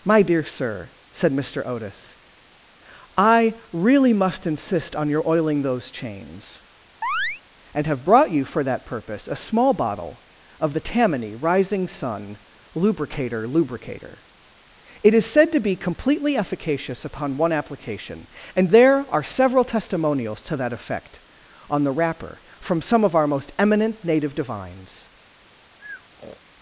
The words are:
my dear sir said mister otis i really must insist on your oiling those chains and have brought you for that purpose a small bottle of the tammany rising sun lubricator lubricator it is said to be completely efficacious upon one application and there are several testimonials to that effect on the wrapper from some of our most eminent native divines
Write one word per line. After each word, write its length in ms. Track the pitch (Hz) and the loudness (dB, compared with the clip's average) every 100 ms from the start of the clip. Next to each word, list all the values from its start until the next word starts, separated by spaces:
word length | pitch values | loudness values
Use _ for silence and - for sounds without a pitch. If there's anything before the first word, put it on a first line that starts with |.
my 180 | 185 214 | 4 4
dear 200 | 170 170 | 4 2
sir 480 | 143 - 123 98 82 - - | 0 -6 -6 -6 -12 -20 -20
said 200 | - 170 | 0 0
mister 360 | 135 135 - 123 | 0 -4 -6 -6
otis 500 | 120 104 - - - _ _ _ _ _ _ - - - - | -8 -8 -14 -20 -20 _ _ _ _ _ _ -20 -20 -8 2
i 360 | 208 233 226 226 - | 4 6 4 -2 -8
really 420 | 170 202 277 262 | 0 4 6 6
must 340 | 208 185 - 175 | 4 2 0 -4
insist 480 | 151 - 180 - | -4 -2 -2 -2
on 140 | - 151 | -4 0
your 180 | 147 160 | 0 2
oiling 340 | 165 156 147 | 2 2 0
those 300 | 135 127 - | 0 -2 -6
chains 720 | - 117 98 95 85 - - - - _ - 960 1077 1017 1077 - _ - 147 | -10 -10 -12 -16 -16 -18 -20 -20 -20 _ -8 -4 -2 -4 -6 -18 _ -8 -6
and 100 | 151 | -2
have 180 | 139 | -2
brought 280 | 147 233 302 | 4 4 4
you 120 | 156 | 0
for 200 | 131 165 | -2 -2
that 220 | 135 120 - | -2 -4 -4
purpose 420 | 120 - 104 - | -10 -8 -12 -8
a 80 | 143 | -8
small 360 | - 220 262 | -2 2 2
bottle 480 | 180 117 101 82 - _ - - - | 2 -2 -4 -8 -14 _ -20 -20 -6
of 140 | 160 | -4
the 80 | 156 | -2
tammany 540 | - 226 220 139 110 | -2 2 2 0 -4
rising 520 | 110 160 185 185 202 180 | -4 0 2 2 -2 -4
sun 520 | - 131 101 101 107 - - - | -4 -6 -6 -8 -14 -18 -20 -12
lubricator 720 | 160 202 165 147 - 123 113 113 | 0 0 0 -6 -4 -4 -4 0
lubricator 760 | 151 139 120 - - - - - _ - _ _ - - - | 0 0 -4 -12 -14 -14 -20 -20 _ -20 _ _ -20 -20 2
it 100 | 214 | 4
is 140 | 220 - | 4 4
said 260 | 302 330 | 4 4
to 80 | 320 | 4
be 160 | 202 185 | 0 -2
completely 640 | - 170 254 294 294 269 | -4 -2 0 0 0 -2
efficacious 680 | 190 180 170 139 - 127 | -4 -6 -4 -4 -4 -10
upon 320 | 147 139 143 135 | -10 -8 -6 0
one 160 | 165 | 0
application 760 | 156 - 139 - 101 - 80 80 - - | 0 -4 -12 -10 -10 -10 -14 -14 -20 -6
and 160 | - 185 | 0 6
there 360 | 220 254 277 277 | 8 8 6 2
are 120 | 151 | -2
several 420 | 143 - 254 254 | -2 0 2 4
testimonials 760 | 247 226 - 180 156 143 113 107 | 2 -2 -2 -2 0 0 -4 -8
to 140 | - 143 | -8 -4
that 160 | 123 | -4
effect 480 | 117 - 107 - - - - - - - | -6 -6 -8 -8 -20 -20 -20 -20 -20 -4
on 160 | 147 | 0
the 80 | 143 | 0
wrapper 480 | 135 165 160 80 - - - | 0 -2 -2 -12 -16 -20 -18
from 180 | - 170 | -4 -4
some 240 | - 233 | 2 2
of 100 | 208 | 4
our 140 | 160 147 | 4 2
most 240 | 139 - - | -2 -4 0
eminent 480 | 208 208 220 220 170 | 2 4 0 -2 -2
native 280 | 160 147 | 0 0
divines 760 | 143 127 104 92 92 92 - - - _ - - _ _ _ 831 1077 - - - - _ - | -4 -6 -8 -10 -16 -18 -18 -20 -20 _ -20 -20 _ _ _ -18 -18 -20 -20 -20 -20 _ -20